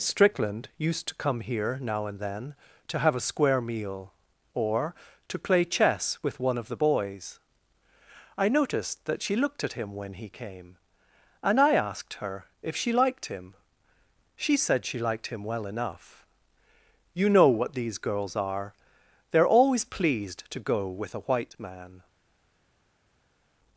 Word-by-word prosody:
Strickland 120 - +3
used 160 0 -2
to - - -8
come 135 -6 -2
here 120 +1 -2
now 105 -5 -3
and 100 -1 -8
then 105 +8 -7 0.3
to - - -3
have 155 -3 +4
a 125 - -2
square 135 -4 +3
meal 100 -5 -6 0.4
or 115 +10 -1 0.3
to - - -5
play 180 -2 +3
chess 175 - +2
with - - -3
one 130 -1 0
of 115 -2 -7
the - - -4
boys. 100 - 0 1.0
I 195 +1 +2
noticed 285 +2 0
that - - -3
she 200 - -1
looked 285 +4 -1
at - - -2
him 110 -5 -7
when 100 -1 -9
he 110 +3 -10
came, 95 -5 -14 0.7
and 210 +7 +5
I 295 +2 +7
asked - - -1
her - - -8 0.2
if - - -5
she 240 - 0
liked 255 +2 +2
him. 90 0 -10 0.8
She 295 -1 +2
said 275 - +2
she - - -3
liked 115 -1 -2
him 115 -4 -8
well 110 -1 -4
enough. 105 -4 -7 0.9
You 190 +4 +2
know 195 -7 +9
what 120 +2 0
these 115 -5 -4
girls 100 -3 -3
are; 100 0 -3 0.6
they're 165 +1 +6
always 245 0 +6
pleased 115 - -2
to - - -7
go 95 -1 -1
with 95 0 -8
a - - -6
white - - -2
man." 90 0 -14
115 Hz, 155 wpm, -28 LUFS, 100-165 Hz, 1.0 s, know